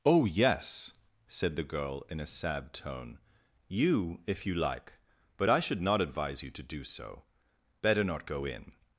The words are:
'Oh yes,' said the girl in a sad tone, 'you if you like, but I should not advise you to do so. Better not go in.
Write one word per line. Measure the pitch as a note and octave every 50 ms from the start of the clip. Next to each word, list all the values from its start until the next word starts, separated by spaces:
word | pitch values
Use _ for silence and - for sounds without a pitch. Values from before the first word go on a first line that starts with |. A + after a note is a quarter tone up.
| _
'Oh | D3 E3+ E3+ C3
yes,' | G2 D#2 F#2+ A#2+ C3 F2 - - - - - - - - _ _ _ _ _ _
said | _ - - - F2 D2+
the | D#2 D#2
girl | C#2+ D#2 D2 C#2+ C#2 C2+ C#2 - -
in | E2 D#2
a | D2+
sad | - - - - E2 D2+ C#2+ C2 C#2 -
tone, | - - D2 C2+ B1+ A#1+ A#1 A#1 - _ _ _ _ _ _ _ _ _
'you | _ F#2 G#2 C#3+ F3+ E3 A2+ F2+ E2+ E2+ - -
if | - G2 - -
you | G2 F2
like, | E2+ D#2 C#2 B1+ B1+ - - - _ _ _ _ _ _ _ _
but | - G2 G2+
I | B2+ D#3+
should | E3+ - C#3 F#2
not | F2 F#2+ G#2 G#2
advise | F2+ D2 C2 D#2 D2 C#2+ C#2 C2+
you | - C2
to | - -
do | C#2 - D#2+ D2 C2+
so. | - - - A#1 G#1 G1+ - _ _ _ _ _ _ _ _ _ _ _ _
Better | - A2 G#2+ G#2 G2+
not | F#2 E2 D2 -
go | - D2+ C#2 C#2
in. | C#2 B1 G#1+ G1+ - - _ _ _ _